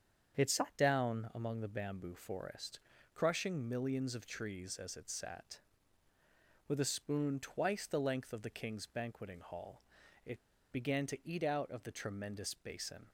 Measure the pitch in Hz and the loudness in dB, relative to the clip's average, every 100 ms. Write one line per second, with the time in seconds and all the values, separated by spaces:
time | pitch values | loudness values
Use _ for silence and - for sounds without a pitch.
0 | _ _ _ - 139 - 277 - 139 139 | _ _ _ 2 4 4 2 6 6 8
1 | 123 113 110 120 117 113 110 104 101 95 | 6 2 -2 -2 -2 -2 -2 -2 -2 -4
2 | 90 87 - 92 - - - - _ - | -6 -8 -4 -4 -4 -8 -10 -10 _ -20
3 | - - 165 170 196 170 117 123 135 131 | -20 2 4 4 0 -2 0 0 2 2
4 | 131 120 - - 110 95 92 - 92 - | 0 -4 -8 -6 -4 -4 -6 -6 -6 -8
5 | - - - 87 - - _ _ _ _ | -6 -6 -6 -8 -12 -18 _ _ _ _
6 | _ _ _ _ - - - 143 139 - | _ _ _ _ -20 -20 -2 2 2 0
7 | - 147 147 139 - - 170 208 - 151 | 2 2 4 0 -2 2 2 2 0 2
8 | 135 131 - 113 110 - 113 110 - 120 | 4 2 -2 -6 -6 -4 -4 -4 -4 -4
9 | 117 - 95 87 - 87 98 - _ - | -4 -4 -10 -8 -8 -8 -8 -14 _ -20
10 | - - - 117 _ _ _ 131 123 139 | -20 -16 -8 -8 _ _ _ -2 2 2
11 | 139 143 - 170 156 147 - 117 117 - | 2 -4 -4 0 2 2 0 -4 -6 -4
12 | 110 101 104 101 98 - - - - 92 | -4 -2 -4 -4 -6 -6 -8 -6 -6 -8
13 | - | -14